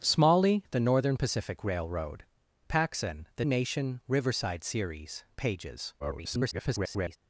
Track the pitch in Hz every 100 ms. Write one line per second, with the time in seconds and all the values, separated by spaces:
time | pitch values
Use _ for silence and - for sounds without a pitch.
0 | - - 156 175 196 208 - 127 120 131
1 | 139 135 131 - - 95 104 90 82 87
2 | 76 85 - _ _ _ _ 160 160 -
3 | 101 78 80 - 123 127 123 147 135 123
4 | - 135 127 - 98 87 - 113 92 78
5 | 78 - _ - 123 92 - 58 - _
6 | 73 76 82 120 127 107 - 107 92 104
7 | 87 -